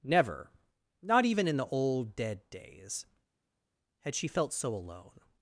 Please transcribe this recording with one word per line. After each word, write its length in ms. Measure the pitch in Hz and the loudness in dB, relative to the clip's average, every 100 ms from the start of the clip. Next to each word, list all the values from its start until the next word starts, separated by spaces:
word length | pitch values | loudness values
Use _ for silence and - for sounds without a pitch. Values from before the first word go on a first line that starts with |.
Never, 460 | 135 175 120 71 - - _ _ _ _ | 4 4 4 -2 -14 -20 _ _ _ _
not 240 | 185 240 240 | 2 4 6
even 200 | 208 175 | 4 2
in 120 | 143 | 2
the 80 | 127 | 0
old, 500 | 135 135 131 113 104 | 0 2 0 -2 -4
dead 340 | 113 101 _ | -4 -4 _
days, 560 | 95 - - 95 - - _ _ _ _ _ _ _ _ _ | -16 -16 -18 -12 -12 -12 _ _ _ _ _ _ _ _ _
had 120 | 147 | -8
she 140 | - 160 | -4 -2
felt 260 | - 143 | -2 -2
so 200 | - 131 | -2 -4
alone. 500 | 104 87 87 92 - _ _ | -4 -8 -14 -18 -20 _ _